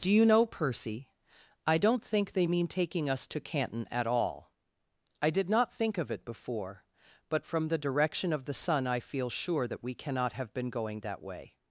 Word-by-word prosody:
Do 185 - +1
you 215 +3 +8
know, 225 +1 +8
Percy, 130 - -4 0.5
I 160 0 +6
don't 220 +6 +4
think 205 -2 0
they 180 -2 +3
mean 175 0 +2
taking 170 -3 -1
us 135 -1 -1
to 150 - -3
Canton 135 -6 -3
at 120 -1 0
all. 120 0 0 0.7
I 150 - +5
did 190 +3 +1
not 230 +4 +4
think 220 -4 -1
of 165 - -2
it - - -5
before, 110 -5 -7 0.4
but 155 -1 0
from 160 -1 -1
the 165 +1 +1
direction 150 +4 +1
of 140 -4 -3
the 145 - -4
sun 145 -5 0
I 125 -1 +1
feel 125 +1 -4
sure 150 -1 -1
that 120 - -8
we 125 +1 -4
cannot 125 -2 -2
have 120 -4 -7
been 125 -1 -3
going 110 -2 -4
that - - -6
way. - - -12
150 Hz, 205 wpm, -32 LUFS, 125-175 Hz, 0.7 s, you